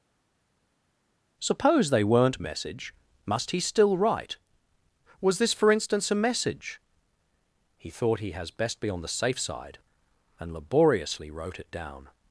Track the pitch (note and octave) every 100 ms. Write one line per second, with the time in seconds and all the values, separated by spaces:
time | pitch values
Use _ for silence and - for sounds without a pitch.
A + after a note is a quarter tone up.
0 | _ _ _ _ _ _ _ _ _ _
1 | _ _ _ _ - - C#4 D#4+ D#3+ A#2+
2 | G#2 A#2 B2+ B2+ F2 - - - - _
3 | _ _ - A2 - F3+ - - G#3 F3+
4 | A3 C3 - - _ _ _ _ _ _
5 | _ _ F#3+ F3 A3+ - G#3+ G#3+ - G#3
6 | - G#3 A3+ A#3 - E2+ - - _ _
7 | _ _ _ _ _ _ _ _ - -
8 | A#2 A2 G2+ E2+ E2+ - A2+ - G#2+ F2+
9 | D#2+ - A#2+ B2+ - C2 C2 - _ _
10 | _ _ _ _ E2+ E2 D2+ C#3 D#3+ A2
11 | D2 - D2+ D#2 E2+ - - F2 D#2 C#2
12 | C2+ _ _